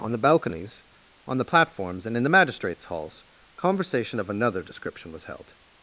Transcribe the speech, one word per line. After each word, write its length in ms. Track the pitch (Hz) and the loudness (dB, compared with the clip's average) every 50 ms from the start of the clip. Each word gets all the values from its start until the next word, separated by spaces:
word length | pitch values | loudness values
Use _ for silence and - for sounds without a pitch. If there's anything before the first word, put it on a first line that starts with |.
On 100 | 113 110 | -2 -4
the 160 | 117 113 120 | -2 2 4
balconies, 560 | 139 160 160 - 113 87 80 90 104 - - - _ - - - _ _ _ _ | 4 4 4 2 -2 -6 -6 -10 -12 -14 -20 -20 _ -20 -20 -20 _ _ _ _
on 100 | - 131 | -4 -2
the 80 | 131 | -2
platforms, 640 | 120 - - 165 165 - - - 95 90 90 92 90 | 0 4 6 4 4 4 0 -8 -6 -6 -6 -8 -6
and 100 | 113 117 | -4 -2
in 60 | 120 | 0
the 60 | 123 147 | 2 6
magistrates' 560 | 175 190 180 135 - - - 95 82 - - | 6 6 6 6 0 -4 -4 -4 -4 -6 -8
halls, 400 | - 90 82 76 76 - - - - - _ - _ _ | -8 -6 -6 -6 -8 -12 -16 -20 -20 -20 _ -20 _ _
conversation 640 | - - 180 196 190 180 - - 123 110 - - 113 | -2 0 0 0 0 -2 -2 -2 -2 -2 -2 -4 -4
of 100 | 98 95 | -4 -4
another 320 | 104 104 120 120 92 95 | -2 0 0 0 0 -2
description 480 | 85 - - - - 78 - - - 82 | -8 -8 -16 -10 -10 -10 -10 -10 -16 -14
was 140 | 80 78 - | -14 -14 -14
held. 300 | - 69 - - - - _ _ _ _ _ | -14 -14 -16 -18 -20 -20 _ _ _ _ _